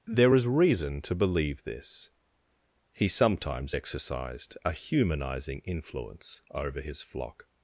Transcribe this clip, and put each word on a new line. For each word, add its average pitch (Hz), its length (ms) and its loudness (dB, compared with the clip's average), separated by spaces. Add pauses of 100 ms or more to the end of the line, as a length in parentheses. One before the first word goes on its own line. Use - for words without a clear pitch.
There 127 280 6
is 127 140 6
reason 107 540 2
to - 140 -2
believe 85 480 2
this - 460 -10 (840)
he 104 160 2
sometimes 73 680 0
exercised 65 920 -6
a 87 80 0
humanizing 71 920 0
influence 65 760 -8 (100)
over 71 280 -6
his 71 220 -8
flock. - 460 -10 (160)